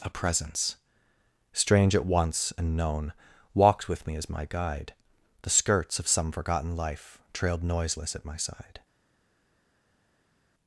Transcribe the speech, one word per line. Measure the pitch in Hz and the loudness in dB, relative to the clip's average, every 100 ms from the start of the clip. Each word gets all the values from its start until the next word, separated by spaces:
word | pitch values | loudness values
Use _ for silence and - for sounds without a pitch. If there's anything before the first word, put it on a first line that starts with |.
A | - | -8
presence, | - 90 82 76 - - - _ _ _ _ _ _ _ | -2 0 0 -4 -4 -4 -6 _ _ _ _ _ _ _
strange | - - 101 98 | -4 4 6 6
at | 98 90 | 4 2
once | 87 82 - - - | 2 2 -2 -4 -2
and | 85 | 0
known, | 80 80 78 76 - - - _ | 0 0 -2 -6 -10 -20 -20 _
Walked | 98 101 - - | 6 6 6 -4
with | 85 - | -6 -4
me | 78 | -8
as | - | -6
my | 80 76 | -8 -6
guide; | 87 87 71 71 - _ _ _ _ | -4 -4 -4 -10 -18 _ _ _ _
The | - | 0
skirts | - - 101 78 - | 2 4 2 2 -4
of | - | 0
some | - 80 | 0 0
forgotten | - 82 85 80 | -4 -2 -2 -2
life | 85 80 71 - - _ | -4 -4 -6 -14 -20 _
Trailed | - 90 85 | -2 0 0
noiseless | 87 85 82 - 78 - | 0 0 0 -4 -6 -8
at | |
my | 76 76 | -10 -8
side. | - - - - _ _ _ _ _ _ _ _ _ _ _ _ _ _ _ _ _ _ | -8 -10 -18 -20 _ _ _ _ _ _ _ _ _ _ _ _ _ _ _ _ _ _